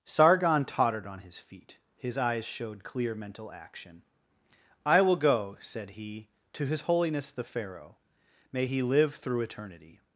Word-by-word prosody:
Sargon 160 -2 +6
tottered 110 -6 0
on 95 -1 -12
his 90 -3 -16
feet, - - -20 0.2
his 125 +1 -7
eyes 120 -3 0
showed 110 -5 -9
clear 120 -3 -4
mental 105 0 -12
action. 85 0 -16 0.8
"I 180 +5 +7
will 185 -1 +5
go," 115 -11 +2
said 105 -4 -10
he, 105 +1 -12 0.3
"to 145 - -4
his 150 +1 -2
holiness 165 -5 0
the 120 - -7
pharaoh, 95 -10 -9 0.6
may 130 0 -1
he 130 0 -2
live 145 +4 +3
through 125 -2 -3
eternity! 90 -8 -11
120 Hz, 155 wpm, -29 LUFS, 105-145 Hz, 0.8 s, I